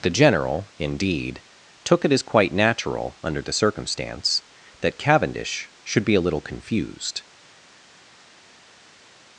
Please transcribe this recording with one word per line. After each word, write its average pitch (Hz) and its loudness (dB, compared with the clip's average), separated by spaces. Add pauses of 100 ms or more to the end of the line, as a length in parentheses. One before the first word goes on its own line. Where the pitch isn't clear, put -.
The 90 0
General, 87 2
indeed, 73 -2 (420)
took 175 4
it 160 4
as 135 2
quite 104 2
natural, 80 0
under 73 -2
the - -6
circumstance, - -2 (380)
that - 0
Cavendish 76 0 (140)
should - 0
be 107 4
a 92 4
little 80 0
confused. 64 -8 (2250)